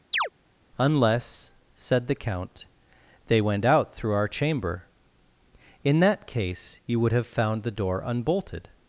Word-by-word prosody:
"Unless," 125 -4 +2 0.2
said 125 0 0
the 140 - +1
count, 95 -9 -7 0.6
"they 115 -1 +5
went 105 -1 0
out 155 -4 +5
through 110 -3 -2
our 105 +1 +2
chamber." 105 - -2 1.0
"In 145 +4 +4
that 200 +2 +4
case, 90 -7 -4
you 120 -1 -1
would 115 0 +2
have 120 -1 +1
found 110 -2 -1
the 120 - -3
door 95 -3 -3
unbolted." 140 +11 -3
115 Hz, 135 wpm, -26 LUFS, 105-135 Hz, 1.0 s, they